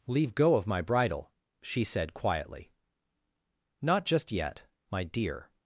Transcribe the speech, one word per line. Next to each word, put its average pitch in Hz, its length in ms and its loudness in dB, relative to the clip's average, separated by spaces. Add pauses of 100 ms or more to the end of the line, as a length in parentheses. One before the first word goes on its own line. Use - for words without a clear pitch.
"Leave 131 260 0
go 156 220 6
of 101 100 2
my 98 160 0
bridle," 92 500 0 (300)
she - 220 -2
said 85 300 0
quietly. - 580 -4 (1080)
"Not 180 240 0
just - 260 2
yet, 82 320 -4 (260)
my 95 140 -2
dear." 82 480 -4 (140)